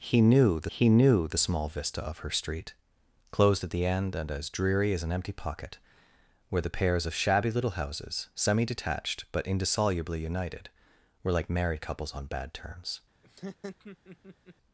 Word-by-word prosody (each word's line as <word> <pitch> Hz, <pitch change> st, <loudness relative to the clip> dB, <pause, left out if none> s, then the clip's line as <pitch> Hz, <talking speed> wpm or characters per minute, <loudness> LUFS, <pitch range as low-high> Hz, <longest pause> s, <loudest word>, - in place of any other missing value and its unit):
He 120 Hz, -, +3 dB
knew 115 Hz, -6 st, +7 dB
the -, -, -7 dB
he 120 Hz, -, +3 dB
knew 115 Hz, -6 st, +7 dB
the 85 Hz, -, -1 dB
small 80 Hz, -2 st, +2 dB
vista -, -, -4 dB
of -, -, -8 dB
her -, -, -8 dB
street, 80 Hz, +1 st, -3 dB, 0.6 s
closed 100 Hz, -3 st, +4 dB
at 90 Hz, -, -7 dB
the 90 Hz, +1 st, -1 dB
end 95 Hz, +1 st, -1 dB
and 80 Hz, -3 st, -5 dB
as 70 Hz, 0 st, -5 dB
dreary 95 Hz, +2 st, +1 dB
as 90 Hz, -3 st, -2 dB
an 85 Hz, 0 st, -4 dB
empty 90 Hz, +2 st, -4 dB
pocket, -, -, -10 dB, 0.7 s
where -, -, +1 dB
the -, -, -4 dB
pairs 90 Hz, -3 st, 0 dB
of 80 Hz, -, -5 dB
shabby 100 Hz, +7 st, +3 dB
little 120 Hz, +1 st, -1 dB
houses, 80 Hz, -5 st, -6 dB
semi 110 Hz, +3 st, +2 dB
detached 120 Hz, 0 st, -4 dB
but -, -, -3 dB
indissolubly 95 Hz, -3 st, 0 dB
united, 85 Hz, +1 st, -6 dB, 0.6 s
were 95 Hz, -, 0 dB
like 85 Hz, -2 st, -1 dB
married 85 Hz, -3 st, -1 dB
couples -, -, -7 dB
on 70 Hz, 0 st, -10 dB
bad -, -, -8 dB
terms. 90 Hz, +2 st, -9 dB
90 Hz, 165 wpm, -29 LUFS, 80-100 Hz, 0.7 s, knew